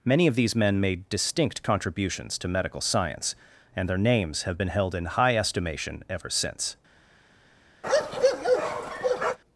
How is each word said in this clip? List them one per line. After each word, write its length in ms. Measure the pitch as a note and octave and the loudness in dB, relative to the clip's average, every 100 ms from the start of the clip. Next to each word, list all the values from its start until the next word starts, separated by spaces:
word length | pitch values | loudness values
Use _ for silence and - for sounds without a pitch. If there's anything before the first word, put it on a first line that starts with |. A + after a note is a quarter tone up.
Many 220 | A#2+ D3 | 4 4
of 80 | E3+ | 6
these 200 | A#2 A#2 | 4 2
men 240 | A#2 G#2 G2 | 4 4 4
made 280 | G2 F2+ F#2+ | 2 0 -4
distinct 520 | G#2 - - C3+ - | -4 -2 0 -2 -2
contributions 760 | - G2+ G2 E2+ F#2+ - A#1 - | 0 0 0 -2 -2 -4 -8 -6
to 80 | F#2 | -2
medical 340 | F#2 F2 - | -2 -2 -4
science 540 | - A2 F2 - - - - - _ | 0 0 0 -4 -6 -8 -18 -20 _
and 120 | - F#2 | -6 -2
their 120 | F#2 | 2
names 440 | G#2+ A#2+ E2 D2+ | 4 2 0 -4
have 160 | - F2 | -6 -4
been 120 | F#2+ | -2
held 260 | G#2 F#2+ | 0 0
in 100 | F2+ | -2
high 320 | E2+ - B2+ A2+ | -4 2 2 2
estimation 680 | G2+ G2+ F2 C#2+ - D#2 - | 0 -2 -4 -4 -8 -10 -8
ever 200 | - - | -8 -4
since. 480 | - - - - - _ _ _ _ _ _ _ _ _ _ - D5+ - - C5 - A#4 B4+ - - - - B4+ - B4 B4+ _ | -4 -4 -4 -8 -8 _ _ _ _ _ _ _ _ _ _ 0 0 2 2 2 2 2 2 2 -6 -8 -4 0 0 0 -4 _